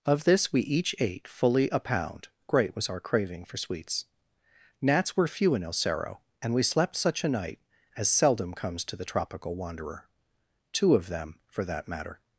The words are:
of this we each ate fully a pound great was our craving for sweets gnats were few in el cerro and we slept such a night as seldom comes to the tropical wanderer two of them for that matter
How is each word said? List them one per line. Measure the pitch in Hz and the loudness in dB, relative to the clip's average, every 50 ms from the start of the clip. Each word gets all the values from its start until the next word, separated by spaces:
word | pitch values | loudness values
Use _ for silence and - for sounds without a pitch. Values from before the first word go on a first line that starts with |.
| _ | _
of | 143 147 147 - | 2 2 4 6
this | 170 180 196 - - | 4 6 6 4 2
we | - 131 | 2 0
each | - - 147 165 180 - - - | 2 2 0 0 0 -2 -2 -2
ate | 127 98 90 - _ | -2 -2 -2 -8 _
fully | - - - - 123 120 135 135 - | -18 -4 0 2 4 4 4 2 2
a | - 135 | 0 -2
pound | _ - 127 92 80 80 - - - - _ _ _ | _ 0 -2 -2 -2 -4 -8 -14 -18 -20 _ _ _
great | - - 135 107 90 - | 2 2 2 2 2 -2
was | 107 - - | -4 -4 -4
our | 95 90 | -4 -8
craving | - - - 110 101 87 90 85 87 | -4 0 0 0 0 -2 -8 -12 -12
for | - - 120 | -10 -8 -8
sweets | - - 90 80 78 - - - - _ _ _ _ _ _ _ _ _ _ _ - _ _ _ | -6 -6 -6 -8 -6 -6 -8 -8 -8 _ _ _ _ _ _ _ _ _ _ _ -20 _ _ _
gnats | 131 135 143 170 185 - - - | 2 2 4 4 2 0 0 0
were | 175 156 | 0 0
few | - - 202 185 143 | 0 0 2 2 2
in | 101 87 | 2 -2
el | 82 87 | -2 -4
cerro | - - 92 82 76 - - 98 - _ _ _ _ | -2 0 0 -2 -2 -4 -6 -8 -14 _ _ _ _
and | - 117 117 | -4 0 0
we | 127 | 2
slept | 123 - - 156 170 - - | 2 2 2 2 0 0 -2
such | - - 175 - - - | 0 0 0 0 0 -2
a | 156 | 0
night | 131 107 90 80 - _ _ _ _ _ _ _ _ | 0 -2 -4 -6 -8 _ _ _ _ _ _ _ _
as | - 107 - | 0 2 4
seldom | - - 160 143 123 - 95 90 87 | 4 6 6 6 4 4 -2 -6 -6
comes | - - 95 87 85 - | -6 -6 -6 -4 -6 -8
to | - - | -8 -8
the | 90 92 | -10 -10
tropical | - - 95 82 _ - 82 - 90 87 | -4 -2 -2 -2 _ -8 -10 -8 -8 -6
wanderer | 90 90 82 85 82 78 76 82 - - _ _ _ _ _ _ _ _ _ _ _ _ _ | -6 -8 -8 -8 -10 -10 -10 -10 -12 -16 _ _ _ _ _ _ _ _ _ _ _ _ _
two | - - 202 190 143 | -2 2 6 6 6
of | 101 85 95 | 6 4 -2
them | 85 82 80 78 80 _ _ | -6 -6 -6 -10 -14 _ _
for | _ - - 98 | _ -6 -6 -4
that | 87 82 76 - - | -4 -4 -6 -6 -8
matter | 87 76 78 87 85 _ _ _ _ | -10 -8 -8 -12 -14 _ _ _ _